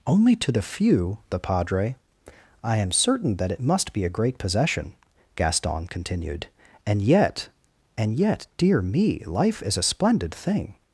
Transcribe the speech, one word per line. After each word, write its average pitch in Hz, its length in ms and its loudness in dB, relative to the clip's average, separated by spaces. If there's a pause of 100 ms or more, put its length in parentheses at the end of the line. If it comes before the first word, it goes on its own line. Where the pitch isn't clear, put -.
Only 214 300 6
to - 140 -2
the 113 120 0
few," 107 560 0 (120)
the 90 80 -2
padre. 95 580 0 (640)
"I 113 140 0
am 98 140 0
certain 190 460 0
that 92 140 -2
it - 100 -4
must 170 320 0
be 98 120 -2
a 87 100 -2
great 123 220 0
possession," 98 560 -2 (420)
Gaston 82 520 -2
continued; 87 640 -6 (360)
"and 104 160 2
yet 151 480 2 (480)
and 107 160 0
yet 190 340 0 (120)
dear 175 240 2
me! 143 420 0
life 165 380 0
is 98 160 -2
a - 120 0
splendid 185 440 0
thing!" - 400 -4 (200)